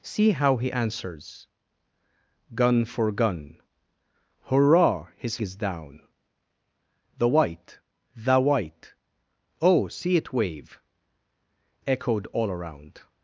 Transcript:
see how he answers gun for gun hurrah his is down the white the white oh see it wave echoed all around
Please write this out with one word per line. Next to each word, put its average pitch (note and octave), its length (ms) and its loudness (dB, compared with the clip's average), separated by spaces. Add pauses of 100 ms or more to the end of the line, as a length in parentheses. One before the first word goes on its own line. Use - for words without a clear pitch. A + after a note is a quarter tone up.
see G#3+ 280 2
how C#3 260 2
he A#2 140 -4
answers G2+ 760 -6 (1080)
gun B2 300 2
for A2 260 -2
gun F#2 460 -2 (840)
hurrah C#3+ 760 2
his - 260 -8
is F#2+ 140 -4
down E2+ 460 -8 (1160)
the A#2+ 120 2
white B2+ 500 -2 (340)
the C3 280 2
white B2+ 520 -2 (680)
oh D#3+ 260 4
see F3+ 300 -2
it - 160 -4
wave E2+ 480 -4 (1080)
echoed A#2 400 -2
all A2+ 220 -2
around D#2+ 540 -10 (200)